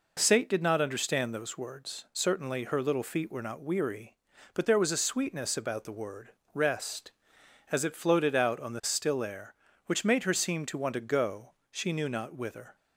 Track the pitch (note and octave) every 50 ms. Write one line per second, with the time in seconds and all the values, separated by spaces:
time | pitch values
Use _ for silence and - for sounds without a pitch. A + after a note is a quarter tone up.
0 | _ _ _ - - - G#3 A#3+ B3+ - G3 F3 E3 E3+ E3 D#3 D3+ C#3 C3 B2
1 | - - D3+ C3+ B2+ A#2 A2+ G#2+ A2+ - - - B2+ A#2+ C3 C#3 C3+ - - -
2 | - _ _ - - F#3 F#3 - D3 C3 C3 B2+ A#2 - D#3 C#3+ B2+ C#3+ C#3+ C3
3 | A#2 - - E3 D#3+ - - B2+ A2+ A2 A#2 D3+ D3 D3 F3+ G3 D#3+ A#2+ G2+ G#2
4 | A2+ - _ _ _ _ _ - - - _ - F3 - A3 G#3+ F#3+ D3+ E3 D3
5 | - - - B3+ C4+ - - D3 B2 - - B2 A2+ B2 A2 A2 - - G#2 G#2+
6 | A2 G2+ G2 G2+ A2+ - _ _ _ _ _ C#3+ D3+ D3 B2+ G#2+ - - - -
7 | _ - _ _ _ _ _ _ - - - _ _ _ - C3+ C#3+ D#3+ - -
8 | - E3+ E3+ E3+ D3+ D3 C3+ C3 B2 A#2+ A#2 - C#3+ B2+ A#2 A#2 - - - -
9 | - D3 C#3 C3 A#2 G2+ G2+ G2 G2+ - - _ _ _ _ _ _ - F3 -
10 | - G#3 A#3+ C4 - F#3+ F3 - - - F3 D#3+ D3+ - - C#3 C3+ C3+ B2 B2
11 | A#2 A2+ C#3+ C#3 B2 G#2 F#2+ G#2 A#2+ - _ _ _ _ - - - F#3 E3 D#3
12 | D3+ C#3 B2 A2 A2+ - - B2 B2 G#2+ - A#2 A#2+ - - _ _ _ _